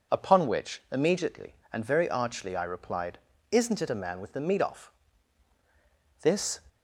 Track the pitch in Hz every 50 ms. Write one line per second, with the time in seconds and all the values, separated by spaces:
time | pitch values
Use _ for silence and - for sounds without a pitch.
0 | _ _ - - - - 190 185 165 120 95 73 - - - - _ _ - 131
1 | 143 165 185 170 170 147 - - - - - _ _ _ - 113 110 107 143 165
2 | 175 - - 123 120 120 120 - - 92 92 90 87 87 90 87 - - 104 90
3 | 87 87 - - _ _ _ _ _ _ - 240 233 240 220 - - - 123 104
4 | 92 87 90 92 98 - - 135 143 170 196 190 - - - - - - _ _
5 | _ _ _ _ _ _ _ _ _ _ _ _ _ _ _ _ _ _ _ _
6 | _ _ _ _ - 151 196 202 - - - - _ - _ _